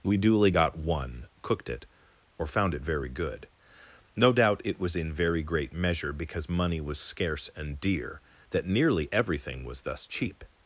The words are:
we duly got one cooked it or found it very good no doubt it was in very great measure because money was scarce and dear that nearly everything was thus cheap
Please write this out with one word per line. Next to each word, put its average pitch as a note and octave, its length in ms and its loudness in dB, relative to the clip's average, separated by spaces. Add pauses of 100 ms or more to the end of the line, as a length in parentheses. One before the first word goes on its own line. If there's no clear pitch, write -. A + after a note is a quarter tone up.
we G2+ 140 4
duly G#2 340 6
got E2 280 4
one C2+ 500 -4 (140)
cooked - 280 -2
it A#1+ 160 -8 (520)
or D#2+ 100 -4
found F#2+ 260 0
it C#2 80 -6
very D2 280 -2
good C2 380 -6 (680)
no B2 180 6
doubt G#2+ 320 4
it G2+ 140 -2
was F2 160 -2
in D#2+ 180 -2
very E2+ 300 0
great D2+ 300 -2
measure E2+ 400 -2
because D2+ 360 -6
money E2+ 320 0
was D2 180 -4
scarce - 560 -2
and D2 240 -8
dear F2 420 -2 (280)
that - 160 0
nearly G2 460 2
everything D2+ 520 -2
was B1+ 180 -8
thus - 260 -6
cheap - 380 -6 (240)